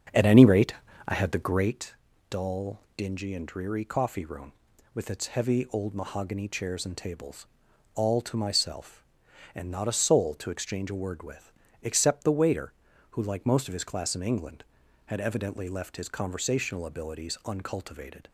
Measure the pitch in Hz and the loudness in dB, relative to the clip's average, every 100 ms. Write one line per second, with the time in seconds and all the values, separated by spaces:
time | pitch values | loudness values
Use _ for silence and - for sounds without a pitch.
0 | - 120 104 110 123 95 113 - - - | 2 4 10 12 12 10 6 0 -20 -14
1 | - 95 92 87 - 92 101 131 - - | -6 -2 0 -2 0 0 0 -2 -12 -16
2 | _ _ _ 98 92 92 98 98 _ - | _ _ _ -6 -4 -4 -6 -10 _ -8
3 | 98 95 98 95 80 92 95 107 110 139 | -6 -4 -6 -8 -8 -6 -4 -4 -2 -2
4 | 127 - 78 71 71 _ _ _ _ 117 | -2 -4 -8 -12 -14 _ _ _ _ -10
5 | - 95 - 127 120 123 127 107 104 98 | -8 -8 -4 -2 2 0 0 -4 -4 -6
6 | 95 101 95 101 101 - 92 90 95 87 | -6 -6 -6 -6 -6 -6 -6 -6 -6 -8
7 | 95 85 71 - - _ _ _ _ - | -10 -10 -12 -16 -20 _ _ _ _ 0
8 | 110 120 - 117 104 - - 76 - - | 2 2 -2 -4 0 -2 -2 -8 -16 -20
9 | _ _ _ - - - 87 90 107 - | _ _ _ -20 -14 -10 -8 -4 -2 0
10 | - 151 82 73 - 87 - 98 95 98 | 4 4 4 -6 -8 -8 -6 -6 -6 -6
11 | 95 85 76 - - _ _ _ 117 - | -8 -8 -14 -16 -20 _ _ _ -2 2
12 | 147 143 160 151 160 82 69 _ _ _ | 2 2 0 2 2 2 -6 _ _ _
13 | _ - 101 98 120 135 135 90 - 98 | _ -6 -4 -2 2 2 2 -8 -6 -6
14 | 82 92 95 117 73 80 - _ _ _ | -4 -4 -2 -2 -4 -16 -20 _ _ _
15 | - 104 107 107 98 104 90 92 90 - | -8 -4 -2 -4 -6 -6 -6 -6 -8 -10
16 | 90 - 95 90 - 127 - 92 82 80 | -10 -6 -6 -4 -2 -2 -2 -6 -8 -8
17 | 78 80 82 - - 98 - 98 - 73 | -10 -10 -10 -8 -8 -8 -6 -8 -10 -14
18 | 67 - - | -14 -16 -20